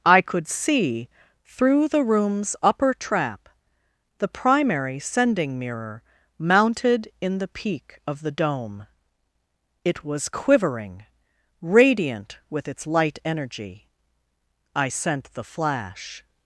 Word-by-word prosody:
I 180 +2 +10
could 175 -4 -4
see, 165 - 0 0.4
through 280 +4 +3
the 300 -1 +2
room's 205 -3 +1
upper 265 +5 +4
trap, - - -3 0.7
the - - -2
primary 245 - +1
sending 170 - 0
mirror 115 -3 -9 0.4
mounted 220 +6 +3
in 185 +1 -2
the 195 0 -4
peak 185 - -8
of 145 0 -6
the 155 -1 -4
dome. 125 -10 -4 1.0
It 175 -1 -1
was 150 -1 -4
quivering, 115 - +1 0.6
radiant 180 - +4
with 150 -1 -6
its 145 +2 -9
light 160 -2 +1
energy. 120 - -7 0.9
I 140 -2 +1
sent 145 +1 -4
the 125 - -9
flash. 130 - -6
160 Hz, 115 wpm, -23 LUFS, 130-215 Hz, 1.0 s, I